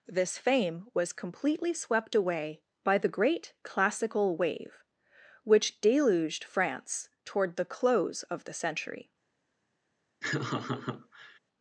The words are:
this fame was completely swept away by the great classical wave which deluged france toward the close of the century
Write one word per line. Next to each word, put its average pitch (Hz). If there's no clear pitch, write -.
this 185
fame 202
was 175
completely 302
swept 220
away 170
by 196
the 190
great 262
classical 208
wave -
which -
deluged 208
france -
toward 190
the 180
close -
of 175
the 151
century -